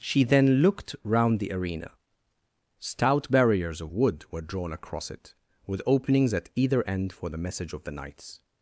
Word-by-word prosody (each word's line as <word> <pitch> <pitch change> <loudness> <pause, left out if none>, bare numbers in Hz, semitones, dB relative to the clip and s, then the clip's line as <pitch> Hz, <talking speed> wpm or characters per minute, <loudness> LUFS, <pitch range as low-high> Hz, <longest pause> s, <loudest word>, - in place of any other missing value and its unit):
She 135 +1 +3
then 135 +1 +5
looked 195 +2 +1
round 115 0 +2
the 100 - -5
arena. 90 -3 -6 0.9
Stout 145 +2 0
barriers 100 -11 +3
of 80 0 -11
wood 115 - 0
were 80 - -7
drawn 85 +1 -7
across 80 - -9
it, - - -18 0.3
with 95 -1 -5
openings 135 -3 +3
at 85 - -5
either 125 -3 +1
end 95 -1 -3
for 85 -1 -9
the 80 - -10
message 90 -1 -7
of - - -10
the - - -9
knights. 70 0 -13
100 Hz, 175 wpm, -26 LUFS, 85-130 Hz, 0.9 s, then